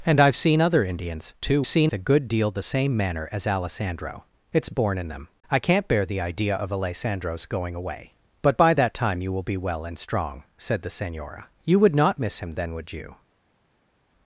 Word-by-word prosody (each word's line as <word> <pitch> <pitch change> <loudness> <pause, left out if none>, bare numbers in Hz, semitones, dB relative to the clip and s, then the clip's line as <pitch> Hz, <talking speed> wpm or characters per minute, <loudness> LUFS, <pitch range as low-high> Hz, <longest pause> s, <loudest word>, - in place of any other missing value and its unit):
And 155 -3 +4
I've 140 -3 +8
seen 160 +2 +5
other 165 -4 +4
Indians, 85 -3 -6
too, 140 +1 +2
seen 155 +1 +5
a - - -3
good 135 +7 +2
deal 110 -2 +1
the 100 -1 -6
same 135 -1 +1
manner 90 -7 -2
as 105 -3 -1
Alessandro. 95 -2 -3 0.3
It's - - +2
born 100 -3 -1
in 90 -3 -6
them." 70 -2 -13 0.2
"I - - +4
can't 190 +3 +2
bear 105 -4 +2
the 95 0 -5
idea 100 +4 -2
of 100 0 -5
Alessandro's 90 -3 -3
going 90 -1 -5
away. 90 +2 -9 0.3
But 140 -4 +3
by 165 -1 +7
that 140 - +2
time 100 -7 -2
you 95 0 -4
will 95 0 -4
be 95 +2 -4
well 85 -3 -5
and 85 -1 -10
strong," - - -5 0.2
said - - -2
the - - -6
Senora; 80 -3 -4 0.2
"you 180 +4 +5
would 210 -7 +6
not 150 +1 +3
miss 105 - -1
him 85 - -9
then, 85 0 -6
would 80 -1 -10
you?" - - -13
100 Hz, 205 wpm, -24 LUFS, 85-135 Hz, 0.3 s, I've